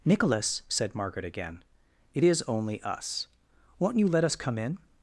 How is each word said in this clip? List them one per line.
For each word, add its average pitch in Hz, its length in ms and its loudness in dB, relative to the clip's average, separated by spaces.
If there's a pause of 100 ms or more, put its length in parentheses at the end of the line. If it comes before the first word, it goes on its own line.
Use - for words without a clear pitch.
"Nicholas!" 147 640 2
said - 280 -2
Margaret 98 300 -4
again. 85 380 -8 (500)
"It 139 120 2
is 170 200 4
only 110 400 -2
us. - 440 -6 (520)
Won't 226 180 0
you 208 100 4
let 165 160 4
us 160 120 0
come 117 220 -4
in?" 123 200 -4 (260)